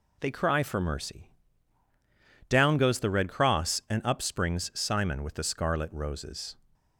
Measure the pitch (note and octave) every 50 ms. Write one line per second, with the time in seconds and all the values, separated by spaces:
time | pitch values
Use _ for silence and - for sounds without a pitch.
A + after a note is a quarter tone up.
0 | _ _ _ _ - C#3+ - - - E3 C#3+ D3 C#3 - - G#2 F2+ E2+ D2 C2+
1 | - - - - - - _ _ _ _ _ _ _ _ _ _ _ _ _ _
2 | _ _ _ _ _ _ - _ - _ - B2+ C#3 D3 D3+ C#3+ C3+ B2+ A#2+ -
3 | - G#2 F#2+ G2 F#2+ F2 - - C#3 C3+ A2 D#2+ D#2+ - - - _ _ A2 A2
4 | - A#2+ C3 - - - - - F#2 E2+ F2 F2 - - _ - - - A2 G#2
5 | G2+ F2+ C#2+ C2 C#2+ D2 - - D#2 - - - E2+ D#2+ E2 D#2+ D#2 D#2+ D#2+ D2+
6 | D2 D2 C#2+ - - - - - - - - _ _ _ _ _ _ _ _